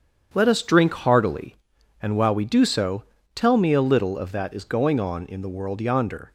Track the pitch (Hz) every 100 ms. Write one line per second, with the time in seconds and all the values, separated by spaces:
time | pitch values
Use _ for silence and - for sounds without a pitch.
0 | _ _ _ - 226 220 - 170 165 -
1 | 127 123 104 73 - _ _ _ _ _
2 | 107 104 110 104 104 240 254 - 95 98
3 | _ _ _ - 233 247 170 143 131 131
4 | 95 95 92 101 95 101 - 117 147 139
5 | 95 87 87 95 95 92 95 98 113 131
6 | 110 82 -